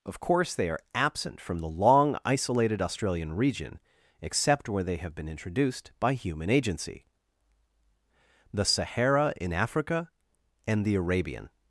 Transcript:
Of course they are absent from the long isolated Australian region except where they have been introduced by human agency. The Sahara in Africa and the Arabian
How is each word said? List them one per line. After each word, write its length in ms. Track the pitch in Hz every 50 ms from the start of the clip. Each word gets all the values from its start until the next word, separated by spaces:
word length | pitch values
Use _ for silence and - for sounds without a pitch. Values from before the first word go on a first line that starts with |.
| _
Of 140 | - 95 -
course 360 | - - 175 175 175 - -
they 140 | - - 82
are 100 | 80 - _ _ -
absent 440 | 120 135 151 - - - 76 - -
from 200 | - - 90 82
the 100 | 80 80
long 480 | 80 82 98 117 135 139 143 147 127 - _
isolated 560 | - 135 139 - - 123 120 117 110 110 98
Australian 520 | 92 87 - - 110 98 90 85 80 78 80
region 460 | 95 127 143 123 90 76 - - - _ _ _ _ _ _ _ _
except 480 | - 85 - - - 151 143 - - -
where 140 | 101 98 92
they 140 | 90 87
have 180 | 80 92 85 82
been 120 | - 78
introduced 640 | 78 80 76 - 92 87 123 143 131 127 - _ - _ _
by 140 | 107 123 135
human 360 | 120 - 92 78 78 80 90
agency. 560 | 120 139 123 110 85 - - - - - _ _ _ _ _ _ _ _ _ _ _ _ _ _ _ _ _ _ _ _ _ _ _ _ _ _ _ _ _ _ -
The 120 | 101 95
Sahara 680 | - - - 90 - - 117 120 135 139 143 147 147 -
in 160 | - 90 90 85
Africa 560 | 87 110 - - 156 147 - 165 165 170 - _ _ _ _ _ _ _ _ _ _ _
and 180 | - 110 107 101
the 100 | 107 101
Arabian 560 | 95 87 85 92 92 80 73 64 52 50 - _ _ _ _